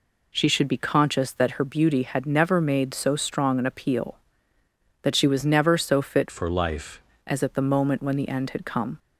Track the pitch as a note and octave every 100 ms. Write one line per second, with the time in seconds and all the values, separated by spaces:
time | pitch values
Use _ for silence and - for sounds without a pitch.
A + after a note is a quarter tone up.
0 | _ _ _ - D3+ - C3+ B2+ - D3+
1 | D3 - C3 - B2 - C#3 D3+ D#3+ C3+
2 | B2+ C3+ C3+ C#3+ E3 F3+ D#3 C#3 C3 -
3 | C#3 D3 - - C3+ C3 B2+ - - A#2+
4 | - - _ _ _ _ _ _ _ _
5 | C#3 - D3 C3+ C#3+ D3+ D#3 E3+ - C#3
6 | - D3 - - E2+ F2 E2+ D2+ - -
7 | _ _ - C#3 C3+ - C3+ C#3 C#3 C3+
8 | C#3 C#3 - C3 C3 - - B2 A#2 D3+
9 | _